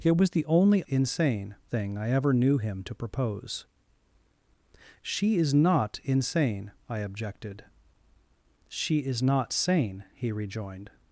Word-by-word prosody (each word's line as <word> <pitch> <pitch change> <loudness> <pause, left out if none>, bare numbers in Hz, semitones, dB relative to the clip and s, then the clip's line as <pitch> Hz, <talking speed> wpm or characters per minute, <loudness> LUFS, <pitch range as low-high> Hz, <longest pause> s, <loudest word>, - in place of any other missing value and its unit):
It 165 0 +5
was 190 0 +4
the 160 -4 0
only 185 +4 +5
insane 130 - 0
thing 100 -3 -4
I 110 +2 -3
ever 135 +1 +3
knew 130 +3 +4
him 105 -5 -5
to - - -9
propose. 115 -2 -5 1.4
"'She 210 -1 0
is 150 -4 +2
not 145 - +4
insane,' 130 - 0 0.2
I 115 - -4
objected. 105 0 -8 1.0
"'She 155 -2 0
is 130 -3 -3
not 130 -2 +2
sane,' 115 - +1
he 120 -3 -4
rejoined. 100 -2 -8
125 Hz, 130 wpm, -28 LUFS, 105-150 Hz, 1.4 s, It